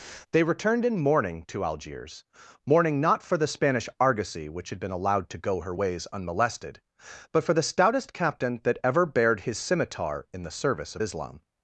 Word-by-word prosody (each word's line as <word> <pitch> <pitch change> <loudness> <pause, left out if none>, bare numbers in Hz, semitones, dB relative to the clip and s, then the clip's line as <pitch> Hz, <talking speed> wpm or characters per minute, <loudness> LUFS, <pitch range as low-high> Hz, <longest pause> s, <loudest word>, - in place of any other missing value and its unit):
They 160 - +5
returned 210 +8 +2
in 240 -3 +1
mourning 140 - +1
to - - -5
Algiers, - - -8 0.4
mourning 155 0 +4
not 165 +4 +4
for 180 - 0
the 155 - +2
Spanish 140 -5 0
argosy 105 -12 +1
which 90 +3 -10
had 100 - -9
been 100 - -6
allowed 95 0 -1
to - - -10
go - - -3
her 90 -1 -7
ways 90 -3 -3
unmolested, 90 -4 -3 0.5
but 160 -1 +4
for 175 - +2
the 165 -1 +3
stoutest 205 - +2
captain 130 -8 -2
that 120 - +1
ever 170 +8 +4
bared 115 - +3
his - - -4
scimitar - - -2
in 90 -2 -11
the 80 - -10
service - - -3
of - - -2
Islam. - - -6
130 Hz, 185 wpm, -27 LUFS, -, 0.5 s, They